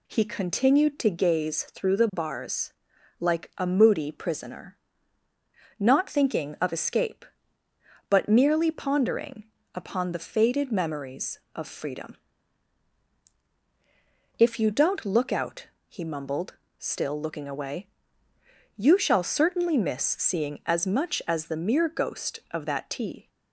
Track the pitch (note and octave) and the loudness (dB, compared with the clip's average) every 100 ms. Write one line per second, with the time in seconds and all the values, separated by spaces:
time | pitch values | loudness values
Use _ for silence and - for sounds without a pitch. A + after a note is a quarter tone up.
0 | _ - G#3+ - F3+ - C4 C#4 D4+ C#4+ | _ -2 -2 -2 -4 2 4 4 4 2
1 | G#3+ E3+ F3+ D#3+ D#3 D3 - - F#3+ G3 | -2 2 2 2 -2 -4 -8 -4 0 2
2 | A3+ F#3 D#3+ B2+ B2+ - - _ _ _ | 2 0 -6 -6 -8 -8 -8 _ _ _
3 | _ _ F3 E3+ - - F3+ F#3 A3 G3 | _ _ 0 0 -4 -4 0 6 6 6
4 | D3 - - D3+ A#2+ C3 F#3 _ _ _ | -2 -6 -6 -6 -8 -12 -16 _ _ _
5 | _ _ _ _ _ _ - _ G3+ C#4+ | _ _ _ _ _ _ -20 _ 4 4
6 | F#4 D4 C#4 F#3 D3 G3 F#3 E3+ - A3+ | 4 2 2 2 -4 -2 -2 -2 -2 0
7 | F3 - - _ _ _ _ _ _ - | -2 -6 -20 _ _ _ _ _ _ -20
8 | _ G3 - A3 C#4+ D#4 E4 D#4+ C#4 C#4+ | _ 2 6 6 6 4 0 -2 -2 0
9 | A3 D#3 - - - _ _ - - F#3+ | 0 -2 -6 -14 -18 _ _ -12 -6 -4
10 | F3+ D#3 - A3 A3+ C#4+ C4+ G3+ D#3+ D3+ | -2 -4 -4 2 2 2 0 0 0 -4
11 | C3+ C3+ - - _ - D#3 - D3 B2+ | -8 -10 -10 -12 _ -10 -10 -8 -8 -8
12 | - - _ _ _ _ _ _ _ _ | -12 -16 _ _ _ _ _ _ _ _
13 | _ _ _ _ _ _ _ _ _ _ | _ _ _ _ _ _ _ _ _ _
14 | _ _ _ - A#3 - A3 A3 D#4+ G4 | _ _ _ 2 2 4 0 4 2 2
15 | G3+ G3+ B3+ C#3+ C3 - - _ _ - | 0 0 2 -2 -4 -8 -20 _ _ -8
16 | E3 D3 C#3 C#3 G3 _ _ _ - - | -6 -6 -4 -4 -4 _ _ _ -10 -4
17 | C#3+ D3+ D#3 D#3 C#3+ C#3 C#3 D3+ - _ | -4 -2 -4 -6 -8 -6 -6 -6 -10 _
18 | _ _ _ _ _ _ _ - A3 G4 | _ _ _ _ _ _ _ 0 4 4
19 | - G#3 F3 - E4 F4+ F4 D4 E3 B2 | 4 2 2 2 2 2 0 2 0 -2
20 | - - - E3+ D3 D3 - E3+ F#3+ G#3+ | -6 -4 -2 -2 -4 -4 -2 -2 0 -2
21 | E4+ - - E3 - D#3+ F3+ C#4 E4 - | -2 -6 -4 -4 -4 -4 0 0 0 -2
22 | B2+ - - - _ E3+ D3 C#3+ - - | -4 -4 -10 -12 _ -8 -4 -6 -6 -8
23 | G#3 - _ _ _ | -6 -8 _ _ _